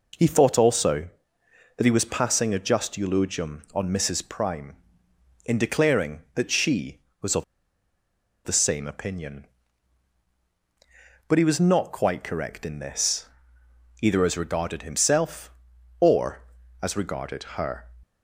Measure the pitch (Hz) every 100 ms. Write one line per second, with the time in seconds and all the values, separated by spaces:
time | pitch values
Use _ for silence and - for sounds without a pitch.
0 | _ - 165 - 135 - 117 - 85 73
1 | 87 _ _ _ _ _ _ - 120 113
2 | - - 123 - 113 95 - 113 - -
3 | 98 95 95 - 80 76 - 98 92 98
4 | - 90 - - 101 80 71 - _ _
5 | _ _ _ _ - 117 113 - 156 123
6 | 76 78 _ - 123 - - 113 67 -
7 | _ _ 98 87 - _ _ _ _ _
8 | _ _ _ _ - - - 76 71 -
9 | 101 92 76 71 - _ _ _ _ _
10 | _ _ _ _ _ _ _ _ _ -
11 | - _ _ 160 160 151 180 175 - -
12 | 101 87 - 82 71 - 82 73 69 -
13 | - - - _ _ _ _ _ _ _
14 | 110 95 87 85 82 85 85 80 85 73
15 | - 151 165 - - - - - - -
16 | 170 95 62 - - - - - 92 104
17 | 95 71 65 67 - - 73 - - -
18 | _ _